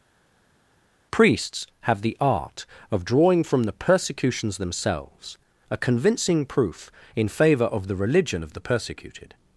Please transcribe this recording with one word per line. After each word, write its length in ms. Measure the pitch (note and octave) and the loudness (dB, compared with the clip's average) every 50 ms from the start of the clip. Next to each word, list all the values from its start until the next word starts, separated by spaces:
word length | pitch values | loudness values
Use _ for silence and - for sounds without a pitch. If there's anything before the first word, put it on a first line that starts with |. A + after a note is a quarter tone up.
| _ _ _ _ _ _ _ _ _ _ _ _ _ _ _ _ _ _ _ _ _ _ | _ _ _ _ _ _ _ _ _ _ _ _ _ _ _ _ _ _ _ _ _ _
Priests 540 | - - A3+ G3 A#2 - - - - - - _ _ _ | 4 4 6 6 6 2 -2 -10 -10 -12 -12 _ _ _
have 200 | - - A2 G2+ | -2 -2 -2 0
the 140 | G#2 A2+ - _ | -2 -6 -2 _
art 460 | C#3+ C#3 A2+ E2+ C#2 - _ - - _ - - - _ | 0 0 0 0 -4 -8 _ -16 -18 _ -20 -20 -8 _
of 120 | A2+ F#2+ F2 | -4 -4 -2
drawing 380 | - A#2+ C#3 E3 F#3 F3+ E3+ | 0 4 4 6 6 4 2
from 220 | D#3 - - C3 A#2 | 2 2 0 0 0
the 80 | G#2 | -2
persecutions 880 | - _ - - F#3 F3+ - - D3 - - B2+ - - - G#2+ F#2 | -4 _ 2 2 2 2 2 -6 -6 -2 -2 -2 -2 -2 -6 -6 -4
themselves, 800 | - G2 F2 E2+ - - A2 F2+ D2 C#2 - _ _ - - - _ _ _ _ _ _ _ | -4 -6 -6 -6 -4 -2 -2 -2 -2 -6 -12 _ _ -20 -20 -20 _ _ _ _ _ _ _
a 80 | - | -8
convincing 680 | - - - B2 A#2 C3+ G#3 A#3 - - - E3+ D#3 C#3+ | -4 0 0 0 2 2 0 0 0 0 0 0 0 -2
proof 460 | - - D3 A#2+ F2 D2 - - - _ - - - - | -2 0 0 0 0 -2 -10 -20 -20 _ -20 -20 -8 -2
in 140 | A2+ A2 G2+ | -2 -2 -2
favour 360 | - - D#3 D#3+ D3+ A#2+ A#2 | 2 2 4 4 4 4 2
of 220 | G2+ - G#2+ F#2 | -2 -2 -4 -4
the 80 | G2 G2+ | -4 -4
religion 480 | F2+ G2 G2 C#3+ F#3 F3+ - - E2+ D#2+ | -2 -2 2 2 0 0 0 -4 -6 -6
of 80 | D2+ | -8
the 100 | - - | -12 -14
persecuted. 720 | _ - B2 A2+ - - E2 - - - - - - - - _ _ _ _ | _ -2 -2 -2 -2 -8 -12 -14 -16 -20 -20 -20 -20 -20 -20 _ _ _ _